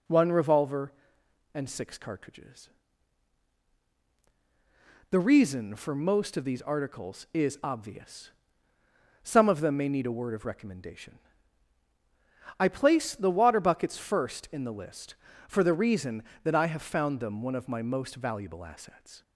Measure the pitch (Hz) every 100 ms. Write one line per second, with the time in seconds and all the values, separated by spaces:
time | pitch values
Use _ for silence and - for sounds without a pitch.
0 | _ 165 170 170 151 151 143 139 139 _
1 | _ _ _ _ _ - 135 - 117 -
2 | - 98 - - - - - _ _ _
3 | _ _ _ _ _ _ _ _ _ _
4 | _ _ _ _ _ _ _ _ _ -
5 | _ 190 185 294 185 135 104 107 - 143
6 | 170 208 202 165 135 123 - 151 139 131
7 | 92 - - 165 143 - 147 123 107 -
8 | - - - _ _ _ _ _ _ _
9 | _ _ - 233 214 156 156 143 143 139
10 | 123 117 120 110 120 101 104 92 87 -
11 | - - _ _ _ _ _ _ _ _
12 | _ _ _ _ - - 190 - 277 330
13 | - - 190 180 240 220 175 165 165 -
14 | - 196 107 - - 151 123 104 90 -
15 | - - - - - 202 175 165 233 208
16 | 131 110 - - 160 151 165 151 - 170
17 | 147 135 113 104 123 131 127 117 117 131
18 | 127 127 120 107 95 85 82 76 - -
19 | - - _